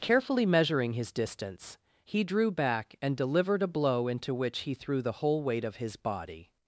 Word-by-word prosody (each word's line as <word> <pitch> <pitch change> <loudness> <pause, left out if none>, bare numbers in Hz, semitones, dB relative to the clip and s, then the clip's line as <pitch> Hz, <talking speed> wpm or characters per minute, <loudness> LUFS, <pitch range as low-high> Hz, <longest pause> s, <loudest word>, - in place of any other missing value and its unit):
Carefully 255 0 +4
measuring 155 -8 +4
his 115 -1 -4
distance, 110 -5 -6 0.3
he 210 0 0
drew 215 +3 +2
back 125 - -1
and 140 -1 -1
delivered 180 +10 +2
a 195 - +3
blow 135 -8 +1
into 125 +2 -3
which 125 -1 -2
he 140 - -4
threw 135 +1 -3
the 125 -2 -2
whole 150 +4 0
weight 115 -3 -1
of 110 -3 -5
his 115 -4 -7
body. 85 -3 -7
135 Hz, 190 wpm, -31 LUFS, 115-175 Hz, 0.3 s, Carefully